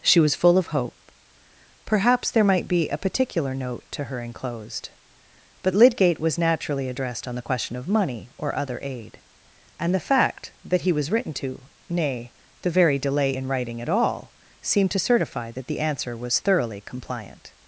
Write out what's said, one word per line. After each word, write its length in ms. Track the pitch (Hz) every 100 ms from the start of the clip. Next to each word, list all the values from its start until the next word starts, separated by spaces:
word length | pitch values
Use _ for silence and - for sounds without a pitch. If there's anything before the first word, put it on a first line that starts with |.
She 180 | - 170
was 160 | 151
full 220 | - 175 175
of 100 | 170
hope. 280 | 151 123 _ - _ _ _ _ _ _ _
Perhaps 460 | - 208 214 247 -
there 120 | 226
might 240 | 202 190 -
be 220 | 175 160
a 80 | 147
particular 560 | 190 - 262 175 135
note 300 | 131 127 123 -
to 140 | -
her 140 | 127 127
enclosed; 680 | 120 113 127 117 110 - - _ _ _ _ _ _ _
but 140 | 185
Lydgate 440 | 190 247 - 185 165
was 200 | 160 165
naturally 500 | 165 165 - 139 131
addressed 380 | 123 131 120 127
on 80 |
the 120 | 123 -
question 280 | 127 -
of 120 | 127 135
money 440 | 214 170 117 113
or 200 | - 147
other 240 | - 135 123
aid, 380 | 139 127 104 - _ _ _ _ _ -
and 140 | 170
the 140 | 180 -
fact 460 | 269 143 - - _
that 160 | 151 180
he 100 | 160
was 200 | 151 143
written 240 | 226 -
to, 260 | 143 131 131 123 _ -
nay, 440 | 175 151 123 120 _ _ _
the 80 | 180
very 260 | 170 170 139
delay 400 | 139 143 135
in 140 | 131 131
writing 320 | 131 120 117
at 80 | 123
all, 420 | 202 180 104 - _ _ _
seemed 300 | - - 190
to 80 | 190
certify 520 | - 240 165 131 117
that 160 | 117 127
the 140 | 151
answer 340 | 156 143 -
was 240 | 117 123 -
thoroughly 400 | - 185 120 104
compliant. 720 | - 127 - 120 104 - - _